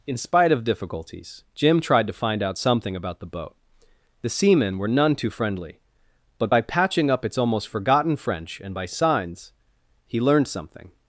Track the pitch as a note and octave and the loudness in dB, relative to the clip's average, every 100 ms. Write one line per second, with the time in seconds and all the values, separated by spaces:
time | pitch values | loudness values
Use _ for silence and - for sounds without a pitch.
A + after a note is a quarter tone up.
0 | - B2 - F3 F3 C3+ A2+ G#2+ F2+ E2 | -8 -10 0 4 4 4 0 -4 -4 -10
1 | - F2 E2+ - _ - D3 E3 - B2 | -10 -16 -18 -20 _ 0 2 2 4 2
2 | G#2+ - A2+ G#2+ G2 G2 B2+ A#2+ G#2 F#2 | 2 -4 -4 -2 -4 -2 0 0 -2 -6
3 | F2+ F2 F2 E2+ D#2 _ _ _ _ _ | -8 -10 -12 -10 -12 _ _ _ _ _
4 | _ _ A#2+ - G3+ F3+ G2+ F#2+ G#2 B2+ | _ _ -6 0 4 6 4 -2 0 2
5 | D#3 C#3+ A2+ - A2 G2 D#2+ - _ _ | 2 0 -4 -2 -4 -4 -8 -16 _ _
6 | _ _ _ _ A2 A#2+ A2+ F3 F#3 - | _ _ _ _ 2 2 2 -2 0 0
7 | D3 B2+ A2 - A#2+ A2 - A2 G2 C#3 | 0 0 -2 -2 0 0 -4 -4 2 2
8 | D#3+ D3 - E2+ E2 - G2 F#2+ F#2 - | 2 -2 -4 -6 -8 -14 -10 -8 -8 0
9 | D#3+ C3+ F2 F2 - _ _ _ _ _ | 0 2 -2 -12 -18 _ _ _ _ _
10 | _ A#2 B2+ D3 C3+ F#2+ D2+ - - _ | _ 0 4 4 2 -4 -12 -18 -20 _